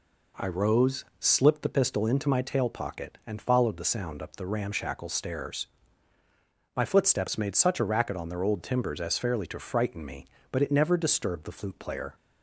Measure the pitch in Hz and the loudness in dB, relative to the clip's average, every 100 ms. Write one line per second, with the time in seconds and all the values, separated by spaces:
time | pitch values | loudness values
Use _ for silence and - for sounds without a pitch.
0 | _ _ _ - 98 87 104 113 131 131 | _ _ _ -6 -4 0 2 4 4 0
1 | - _ - - 135 156 127 - 127 110 | -14 _ 0 6 6 6 0 2 2 2
2 | 110 131 143 131 131 139 123 - 69 - | 2 2 2 0 0 0 0 -2 -8 -6
3 | - - - 104 - 123 120 87 85 110 | -12 -12 -10 -6 2 4 4 0 -4 -2
4 | 87 76 - - 92 107 101 101 80 - | -4 -6 -10 -8 -4 -2 -2 -4 -4 -6
5 | 85 - - 82 67 - - _ _ _ | -6 -6 -4 -6 -6 -8 -12 _ _ _
6 | _ _ _ _ _ _ _ - 117 - | _ _ _ _ _ _ _ -2 4 4
7 | - - 92 - 104 - - - 101 107 | 4 0 -2 -2 -2 2 2 2 0 2
8 | 120 90 82 87 98 101 - 127 90 76 | 0 -2 -4 -2 0 0 -2 -2 -2 -4
9 | 85 - 123 120 87 85 - 120 123 85 | -4 -2 0 -2 -4 -8 -2 0 0 -4
10 | 73 69 - _ _ 127 139 143 151 175 | -10 -10 -16 _ _ 0 2 4 4 2
11 | 165 - 101 82 85 - 98 - - 67 | 0 0 -2 -4 -8 -8 -8 -8 -8 -6
12 | 69 - _ _ | -8 -12 _ _